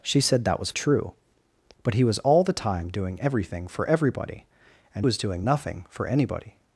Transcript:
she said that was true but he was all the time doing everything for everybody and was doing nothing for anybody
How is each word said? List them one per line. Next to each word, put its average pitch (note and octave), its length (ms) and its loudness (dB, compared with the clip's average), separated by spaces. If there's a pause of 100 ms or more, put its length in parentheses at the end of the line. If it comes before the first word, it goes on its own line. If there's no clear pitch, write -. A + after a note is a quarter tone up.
she - 180 2
said C3 260 2
that F#2 140 0
was - 120 -6
true A#2 440 0 (680)
but A2+ 120 0
he B2+ 100 4
was A2 160 2
all D#3 240 6
the F#3+ 80 0
time F2+ 360 -2
doing F#2 320 -4
everything G2 480 -2
for - 180 -4
everybody - 600 0 (480)
and G2+ 120 -2
was A#2+ 160 2
doing F#2+ 300 -4
nothing A2 440 -2
for - 180 -6
anybody A#2 500 -2 (200)